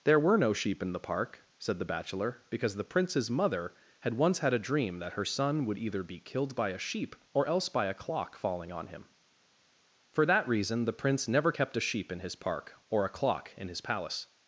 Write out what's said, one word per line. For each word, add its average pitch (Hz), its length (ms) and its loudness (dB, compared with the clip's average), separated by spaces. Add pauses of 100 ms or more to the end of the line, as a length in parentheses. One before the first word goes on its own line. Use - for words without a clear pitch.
"There 151 160 8
were 180 180 6
no 120 160 6
sheep 101 280 0
in 92 120 -2
the 90 140 -6
park," 90 400 -4 (120)
said 101 180 -2
the 90 80 -4
bachelor, 95 640 -4
"because 110 260 -2
the 101 80 -4
Prince's 151 460 0
mother 117 460 0 (240)
had 117 180 -2
once 175 220 4
had 139 120 2
a 113 160 0
dream 123 300 0
that 87 160 -6
her 101 120 -2
son 143 420 0
would 104 100 -2
either 104 240 -2
be 87 180 -8
killed 135 360 -6
by 110 140 0
a 92 100 -6
sheep - 360 -6 (200)
or 139 120 4
else 185 220 0
by 113 160 0
a 98 80 -2
clock - 420 -6
falling 87 360 -4
on 85 160 -6
him. 78 220 -14 (1040)
For 156 140 4
that 175 220 4
reason 113 360 2
the 110 100 0
Prince 139 320 0
never 147 280 4
kept - 260 -2
a 113 40 2
sheep - 300 -2
in 90 100 -6
his 90 140 -6
park - 440 -6 (100)
or 104 160 2
a 95 80 -2
clock 113 440 -2
in 95 120 -8
his 87 140 -8
palace." 95 460 -6 (180)